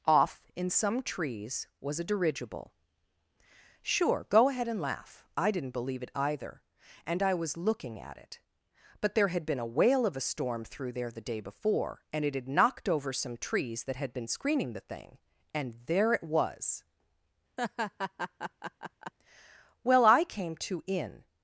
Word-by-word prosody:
"Off 155 -1 +5
in 180 +1 -2
some 215 +7 +3
trees 125 - -4
was 145 +3 -3
a - - -1
dirigible 180 -4 -2 1.1
Sure; 350 - +2
go 225 +6 +8
ahead 250 -3 -2
and 225 -5 -2
laugh; 140 -2 -6
I 205 +5 +4
didn't 135 -10 -4
believe 130 +1 -3
it 125 - -7
either, 140 0 -3 0.4
and 170 +4 -1
I 190 -1 +4
was 165 -3 -2
looking 170 - -2
at - - -12
it. - - -16 0.6
But 210 -1 0
there 205 -3 +5
had 175 -3 -2
been 150 -4 -1
a 120 - -3
whale 230 - +4
of 175 - -3
a - - -4
storm 120 -3 -2
through 125 +1 -7
there 120 -1 -4
the 115 - -11
day 110 0 -4
before, 105 - -2
and 150 -1 -1
it 145 - 0
had 135 -2 -4
knocked 195 - +4
over 140 -5 0
some 125 -2 -2
trees 115 -1 -2
that 130 - -4
had 135 -1 -4
been 125 -2 -6
screening 280 - 0
the 100 - -7
thing, - - -13 0.3
and 135 -6 -3
there 205 - +4
it - - +2
was! 160 0 0 3.0
"Well, 255 -1 +7
I 230 +8 +10
came 185 - -5
to 180 -4 -3
in 190 -4 -4
155 Hz, 165 wpm, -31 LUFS, 125-205 Hz, 3.0 s, I